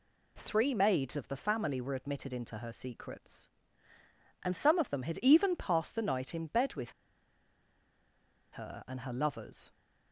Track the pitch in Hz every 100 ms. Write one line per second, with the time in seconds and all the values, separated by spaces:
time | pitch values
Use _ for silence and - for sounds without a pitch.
0 | _ _ _ - - 208 277 233 208 175
1 | 131 151 - 139 - 220 170 131 123 131
2 | 143 143 139 123 117 107 120 - 131 117
3 | - - - - - _ _ _ _ -
4 | _ _ _ _ - 185 285 359 285 135
5 | 127 160 254 311 381 349 - 165 - -
6 | 214 131 131 165 160 226 269 - 120 -
7 | _ _ _ _ _ _ _ _ _ _
8 | _ _ _ _ _ - 110 107 - 127
9 | 123 123 147 117 107 - - _ _ _
10 | _